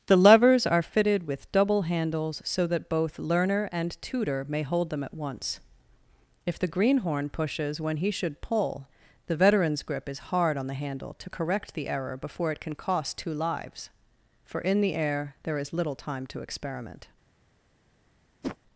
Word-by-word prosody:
The 195 Hz, -, +8 dB
levers 225 Hz, +6 st, +10 dB
are 170 Hz, 0 st, +4 dB
fitted 205 Hz, -1 st, +2 dB
with 140 Hz, -1 st, -6 dB
double 200 Hz, +1 st, +4 dB
handles 160 Hz, -3 st, -2 dB
so 180 Hz, -, 0 dB
that 170 Hz, -1 st, -2 dB
both 160 Hz, -1 st, -1 dB
learner 190 Hz, +5 st, +1 dB
and 170 Hz, -1 st, -3 dB
tutor 140 Hz, -, -2 dB
may 150 Hz, +1 st, -1 dB
hold 175 Hz, +4 st, -1 dB
them 150 Hz, -3 st, -4 dB
at 135 Hz, -, -10 dB
once. 145 Hz, -5 st, -5 dB, 0.9 s
If 175 Hz, -, -3 dB
the 185 Hz, -, 0 dB
greenhorn 180 Hz, -, +1 dB
pushes 150 Hz, 0 st, -3 dB
when 155 Hz, 0 st, -2 dB
he 185 Hz, +7 st, 0 dB
should 170 Hz, -7 st, -4 dB
pull 195 Hz, -11 st, -2 dB, 0.4 s
the 170 Hz, -, 0 dB
veteran's 180 Hz, -5 st, +4 dB
grip -, -, -6 dB
is 140 Hz, 0 st, -7 dB
hard 170 Hz, -5 st, +1 dB
on 135 Hz, -1 st, -4 dB
the 135 Hz, -, -5 dB
handle 135 Hz, -1 st, -7 dB
to -, -, -13 dB
correct 185 Hz, +4 st, -3 dB
the 150 Hz, -4 st, -5 dB
error 130 Hz, -1 st, -4 dB
before 155 Hz, +4 st, -4 dB
it 150 Hz, -, -6 dB
can 155 Hz, -2 st, -7 dB
cost 160 Hz, -3 st, -2 dB
two 165 Hz, -, -5 dB
lives 165 Hz, +2 st, -5 dB, 0.5 s
for -, -, -6 dB
in 195 Hz, +3 st, +2 dB
the 195 Hz, -6 st, +1 dB
air 145 Hz, -3 st, -2 dB
there 155 Hz, -2 st, -2 dB
is 145 Hz, 0 st, -6 dB
little 165 Hz, -4 st, -2 dB
time 130 Hz, -1 st, -7 dB
to -, -, -9 dB
experiment. 130 Hz, -5 st, -9 dB
160 Hz, 175 wpm, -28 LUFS, 145-185 Hz, 0.9 s, levers